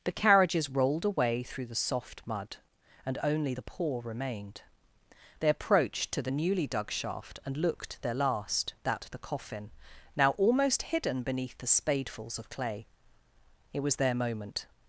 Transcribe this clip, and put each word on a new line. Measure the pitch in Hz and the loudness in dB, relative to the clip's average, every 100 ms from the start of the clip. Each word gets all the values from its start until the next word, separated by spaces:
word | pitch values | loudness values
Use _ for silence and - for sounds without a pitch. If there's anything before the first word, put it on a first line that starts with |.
The | - | -4
carriages | - 214 196 185 170 147 | 2 8 8 8 2 0
rolled | 135 131 156 | 2 4 4
away | 208 175 120 120 | 0 2 2 2
through | 123 - 120 | -4 -6 -4
the | |
soft | 117 - 127 - - | -4 -2 -2 -4 -14
mud, | - 107 101 - _ _ _ - | -6 -6 -6 -14 _ _ _ -10
and | - 131 | -6 -2
only | 151 156 143 | 0 0 0
the | 127 | -4
poor | - - 165 123 | -8 -4 -4 -2
remained. | 120 113 135 107 101 - - _ _ _ _ - - - | -4 -4 -4 -4 -8 -14 -20 _ _ _ _ -20 -20 0
They | 156 | 2
approached | 151 - 196 127 - - | 2 4 4 4 -2 -4
to | - | -2
the | 127 | -2
newly | 135 170 196 143 | 0 0 0 0
dug | 113 104 | -2 -4
shaft | - 113 107 - - | -6 -4 -6 -10 -10
and | - 139 | -6 0
looked | 170 - - - | 0 0 -10 -6
their | 127 | -4
last | 117 139 110 104 - - - | 0 2 0 -2 -4 -4 -4
that | 127 107 - | -2 -2 -6
the | 127 | -12
coffin, | - 143 - 107 107 - - - - - | -6 -8 -6 -8 -8 -14 -18 -20 -10 4
now | 139 | 4
almost | 135 202 254 277 - | 6 4 6 2 0
hidden | - 330 175 131 | 0 -2 0 -2
beneath | 123 127 131 - | -2 -2 -4 -6
the | 127 | 0
spadefuls | - - 143 131 - 117 - | 0 2 0 -2 -8 -8 -8
of | - | -8
clay. | - 123 107 - _ - - _ _ - - _ | -6 -4 -4 -12 _ -20 -20 _ _ -20 -20 _
It | 143 | -2
was | 143 - | -2 2
their | 131 | 2
moment. | 123 120 110 101 - - _ | 2 -2 -2 -6 -10 -12 _